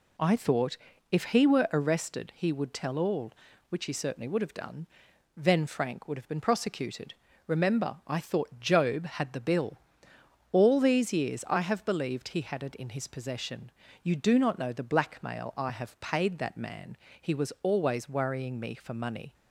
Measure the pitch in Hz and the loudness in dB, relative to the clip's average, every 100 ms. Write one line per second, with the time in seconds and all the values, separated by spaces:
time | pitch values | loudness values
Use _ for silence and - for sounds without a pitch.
0 | _ - 160 233 - 120 127 - - _ | _ -2 2 2 2 2 0 -4 -16 _
1 | _ 180 - 233 285 269 - 151 143 160 | _ -2 4 6 8 6 4 2 2 0
2 | - 127 110 - 175 139 135 - 135 139 | -2 -8 -10 -4 -2 0 -4 -4 -4 -2
3 | 185 185 110 _ - _ _ 175 - 139 | 0 -2 -6 _ -20 _ _ -6 -6 -4
4 | 143 131 123 208 202 - - 131 165 _ | -4 -6 -4 -2 -4 -6 -10 -12 -14 _
5 | _ _ _ - 156 175 151 - 131 - | _ _ _ 0 4 4 2 -4 -6 -6
6 | - 139 - 151 - 233 - - 120 - | -8 -8 -4 -2 2 2 0 -4 -6 -6
7 | - - _ _ - 160 180 226 180 - | -14 -18 _ _ -2 2 4 2 0 -6
8 | - 156 - 175 - - - 175 131 139 | -4 -4 0 -2 -2 -8 4 4 4 0
9 | 170 - 139 139 139 175 127 - _ _ | -6 -4 -4 -2 0 0 0 -8 _ _
10 | - - _ _ _ 185 214 277 262 254 | -20 -20 _ _ _ 6 6 6 6 4
11 | 233 175 131 123 - - 175 208 - 185 | 2 0 0 -4 -2 -2 0 -2 -2 -2
12 | 131 127 - - 120 135 139 - 127 127 | -2 -4 -4 -6 -6 -8 -8 -10 -10 -10
13 | - 135 123 123 - 117 120 _ - - | -10 -10 -8 -8 -8 -10 -14 _ -20 -6
14 | 175 160 202 247 254 - 127 120 120 156 | -2 2 4 6 4 0 -4 -4 2 2
15 | 147 - 127 117 120 - 131 120 120 _ | 2 -6 -8 -8 -8 -6 -6 -6 -10 _
16 | - 156 196 170 120 - 113 107 92 - | -4 0 0 -2 -8 -6 -10 -10 -14 -18
17 | - - - 143 143 - 185 202 147 120 | -20 -10 -4 -2 -4 -2 0 2 2 -2
18 | 131 139 131 131 127 127 117 113 - 117 | -4 -4 -2 -4 -6 -6 -8 -10 -10 -6
19 | 120 110 139 _ _ | -6 -8 -14 _ _